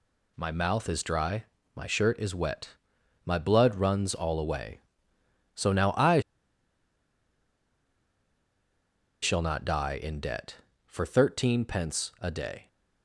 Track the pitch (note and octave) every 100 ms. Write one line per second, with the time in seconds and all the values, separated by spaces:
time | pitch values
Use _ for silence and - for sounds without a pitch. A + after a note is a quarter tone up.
0 | _ _ _ - E2 D#2+ F2 A2 - E2
1 | - D#2+ D#2 G#2+ - _ _ - G#2 -
2 | G#2+ - G#2 F2+ D#2+ - - - _ _
3 | _ _ - F2 D#2+ G#2+ B2 F#2+ F#2+ G2
4 | G2 - E2 D#2+ D#2 C#2+ G#1+ - _ _
5 | _ _ _ _ _ - G2+ F#2+ G2 -
6 | D3+ E3 - _ _ _ _ _ _ _
7 | _ _ _ _ _ _ _ _ _ _
8 | _ _ _ _ _ _ _ _ _ _
9 | _ _ - F2+ E2 D2 - D2+ C#2 C#2
10 | D#2 D2+ C#2+ A1 - - _ _ _ -
11 | F2 B2+ C3+ - B2+ A#2+ A#2 G2 D#2+ -
12 | - _ F2+ D#2 G#1+ - _ _ _ _